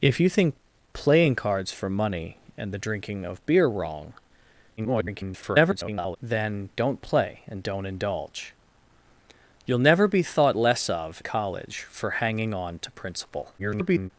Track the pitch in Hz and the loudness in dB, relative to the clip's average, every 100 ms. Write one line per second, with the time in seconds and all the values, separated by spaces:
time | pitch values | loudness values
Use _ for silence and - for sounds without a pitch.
0 | 143 127 180 - 170 - _ _ _ - | 4 4 2 4 2 0 _ _ _ -2
1 | - 160 165 123 107 98 95 - 98 98 | 4 6 6 2 0 -2 -4 -6 -4 0
2 | 107 90 82 - - - 104 98 107 104 | -2 -2 -8 -12 -20 -10 -8 -6 -6 -6
3 | 104 101 90 92 - 175 151 104 80 76 | -6 -8 -8 -8 2 4 4 2 -4 -6
4 | 78 - _ _ _ _ _ - 110 120 | -12 -18 _ _ _ _ _ -6 0 0
5 | 98 101 95 92 - 123 165 - 90 101 | -2 -6 -8 -8 2 4 4 2 -4 -4
6 | 90 - 120 113 107 101 98 - 123 123 | -4 -6 -4 -2 0 -4 -6 0 0 0
7 | - - 110 - - 101 95 98 95 92 | 0 0 0 -6 -12 -8 -6 -4 -4 -4
8 | 101 87 76 - - _ _ _ _ _ | -2 -4 -6 -12 -16 _ _ _ _ _
9 | _ _ _ - _ _ - 123 135 170 | _ _ _ -20 _ _ -2 4 6 6
10 | 208 190 170 - 143 110 120 123 - 85 | 6 4 2 4 4 6 2 2 -2 -4
11 | 82 98 - 113 101 87 82 - - - | -6 -12 -6 -4 -2 -6 -10 -14 -14 -6
12 | 107 - 117 110 110 98 87 85 - - | -4 -2 -2 0 -2 -4 -6 -8 -12 -10
13 | 95 87 - 73 - - 101 107 95 135 | -10 -10 -10 -10 -10 -8 -4 -2 0 0
14 | 95 | 0